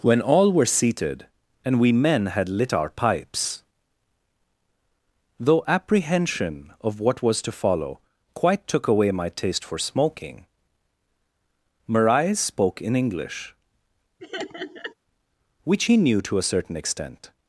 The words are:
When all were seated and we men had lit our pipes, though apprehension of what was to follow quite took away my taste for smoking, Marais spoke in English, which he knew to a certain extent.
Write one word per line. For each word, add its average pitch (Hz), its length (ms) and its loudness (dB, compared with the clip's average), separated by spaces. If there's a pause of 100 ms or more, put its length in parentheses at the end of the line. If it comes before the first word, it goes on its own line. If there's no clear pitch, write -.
When 120 180 4
all 165 320 4
were 160 140 4
seated 87 600 -2 (360)
and 127 160 0
we 120 120 6
men 127 340 2
had 95 240 -2
lit 107 240 -2
our 78 160 -2
pipes, - 720 -4 (1800)
though 156 280 2
apprehension 160 1120 -2
of 107 180 -4
what 117 220 0
was 113 220 2
to 117 80 -6
follow 80 480 -2 (340)
quite 185 360 0
took - 180 -2
away 104 240 4
my 87 180 -4
taste - 360 -4
for 80 120 -10
smoking, 95 680 -4 (1400)
Marais 117 500 2
spoke - 460 -2
in 110 140 -2
English, 113 640 -4 (2000)
which 202 220 0
he 233 140 4
knew 123 240 4
to - 160 -4
a 92 60 2
certain 87 340 -2
extent. - 540 -10 (180)